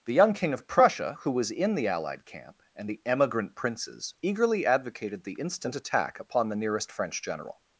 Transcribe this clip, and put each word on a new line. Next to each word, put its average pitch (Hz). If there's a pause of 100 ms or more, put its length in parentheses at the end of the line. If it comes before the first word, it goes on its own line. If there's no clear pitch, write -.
The 117
young 202
King 175
of -
Prussia, -
who -
was 123
in 196
the 127
allied 80
camp, - (120)
and 104
the 104
emigrant 120
princes, -
eagerly 208
advocated 117
the 98
instant 131
attack 120
upon 113
the 104
nearest 107
French 90
general. 78 (180)